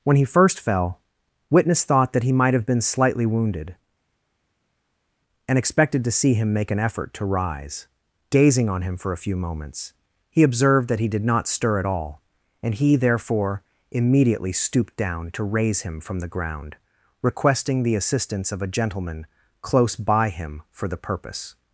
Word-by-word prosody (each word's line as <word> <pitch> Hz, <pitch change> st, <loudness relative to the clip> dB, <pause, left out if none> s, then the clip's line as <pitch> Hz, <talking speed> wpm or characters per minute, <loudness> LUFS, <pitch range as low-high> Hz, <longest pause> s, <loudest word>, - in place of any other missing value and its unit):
When 145 Hz, 0 st, +4 dB
he 140 Hz, 0 st, +5 dB
first 185 Hz, +6 st, +5 dB
fell, 90 Hz, -1 st, -2 dB, 0.5 s
witness 170 Hz, 0 st, +5 dB
thought 130 Hz, -3 st, +3 dB
that 125 Hz, -, +1 dB
he 130 Hz, -, +1 dB
might 130 Hz, 0 st, +4 dB
have 120 Hz, -4 st, 0 dB
been 120 Hz, 0 st, +1 dB
slightly 125 Hz, +1 st, +2 dB
wounded, 105 Hz, -7 st, -2 dB, 1.7 s
and 130 Hz, +1 st, +2 dB
expected 140 Hz, +2 st, +2 dB
to 120 Hz, -, -1 dB
see 135 Hz, +3 st, +3 dB
him 110 Hz, -2 st, 0 dB
make 105 Hz, 0 st, -2 dB
an 105 Hz, -, -1 dB
effort 110 Hz, 0 st, -4 dB
to 105 Hz, -, -7 dB
rise; 90 Hz, -8 st, -5 dB, 0.4 s
gazing 140 Hz, -5 st, +5 dB
on 95 Hz, -1 st, -4 dB
him 90 Hz, -1 st, -6 dB
for 95 Hz, 0 st, -5 dB
a 85 Hz, 0 st, -8 dB
few 100 Hz, -2 st, -4 dB
moments, 80 Hz, -6 st, -8 dB, 0.4 s
he 160 Hz, -, +5 dB
observed 135 Hz, -1 st, +4 dB
that 115 Hz, -2 st, 0 dB
he 115 Hz, -, 0 dB
did 110 Hz, 0 st, -3 dB
not 115 Hz, -1 st, +1 dB
stir 110 Hz, -4 st, 0 dB
at 95 Hz, -, -3 dB
all, 80 Hz, -6 st, -5 dB, 0.4 s
and 115 Hz, -1 st, -3 dB
he, 145 Hz, +6 st, +4 dB
therefore, 110 Hz, -6 st, 0 dB, 0.3 s
immediately 120 Hz, -6 st, +2 dB
stooped 120 Hz, +6 st, 0 dB
down 85 Hz, -6 st, -5 dB
to 105 Hz, +5 st, -6 dB
raise 110 Hz, 0 st, -1 dB
him 80 Hz, -4 st, -9 dB
from 95 Hz, -4 st, -7 dB
the 85 Hz, -, -7 dB
ground, 80 Hz, -4 st, -8 dB, 0.5 s
requesting 130 Hz, +1 st, +1 dB
the 115 Hz, -2 st, +1 dB
assistance 105 Hz, -2 st, -2 dB
of 100 Hz, -1 st, -7 dB
a 100 Hz, -, -4 dB
gentleman 95 Hz, -6 st, -5 dB, 0.4 s
close 120 Hz, -7 st, +2 dB
by 110 Hz, +1 st, +1 dB
him 80 Hz, -5 st, -10 dB
for -, -, -8 dB
the -, -, -7 dB
purpose. -, -, -8 dB
110 Hz, 175 wpm, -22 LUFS, 95-130 Hz, 1.7 s, he